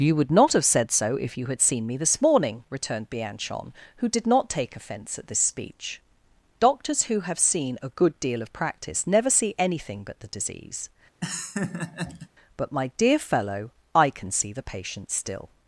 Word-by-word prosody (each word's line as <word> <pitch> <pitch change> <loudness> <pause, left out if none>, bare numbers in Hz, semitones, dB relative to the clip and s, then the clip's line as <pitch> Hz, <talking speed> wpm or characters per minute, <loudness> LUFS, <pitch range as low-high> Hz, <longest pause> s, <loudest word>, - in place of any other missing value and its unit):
"You 155 +3 +4
would 150 -1 0
not 280 - +7
have 150 - +3
said 115 -4 +5
so 110 +5 +2
if 120 -4 -6
you 125 - -6
had 130 -1 -6
seen 120 -5 +5
me 120 +2 -5
this 160 +4 +3
morning," 260 - +3
returned 115 -5 -6
Bianchon, 110 - -7 0.3
who 240 - -2
did 230 0 -1
not 255 +3 +3
take - - -4
offence - - -10
at - - -18
this - - 0
speech. - - -1 0.6
"Doctors 275 +4 +3
who 220 -3 -1
have 175 -4 -6
seen 135 -10 +3
a 135 - -8
good 165 +5 +1
deal 120 -4 -3
of 110 - -11
practice 75 +4 -4
never 215 +8 +3
see 225 -5 +5
anything 160 - -3
but - - -15
the - - -19
disease, - - -7 1.7
but, - - -6
my 135 -2 -2
dear 255 +7 +5
fellow, 100 - -3 0.3
I 160 -3 +7
can 95 -7 -11
see 105 +1 0
the 135 - -10
patient 95 -3 -10
still." - - -5
135 Hz, 185 wpm, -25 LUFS, -, 1.7 s, not